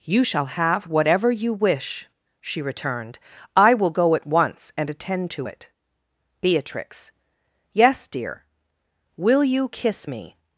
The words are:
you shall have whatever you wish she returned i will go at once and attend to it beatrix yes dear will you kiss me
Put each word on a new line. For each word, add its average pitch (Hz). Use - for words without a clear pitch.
you 214
shall 156
have 170
whatever 165
you 226
wish 196
she -
returned 123
i 220
will 196
go 165
at -
once 151
and 151
attend 185
to 127
it -
beatrix -
yes 247
dear 110
will 240
you 262
kiss -
me 113